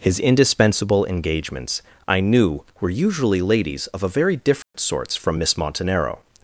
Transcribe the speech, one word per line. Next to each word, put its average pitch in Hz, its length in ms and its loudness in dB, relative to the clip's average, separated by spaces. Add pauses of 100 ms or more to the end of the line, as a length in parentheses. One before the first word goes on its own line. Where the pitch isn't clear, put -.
His 92 180 2
indispensable 107 840 2
engagements 78 760 -6 (240)
I 95 140 2
knew 101 420 4 (160)
were 98 100 -2
usually 131 500 0
ladies 90 540 0
of 95 80 -6
a 95 80 -2
very 170 260 0
different - 440 -2
sorts - 360 -4
from 85 240 -2
Miss 82 200 0
Montenero. 80 640 -2 (240)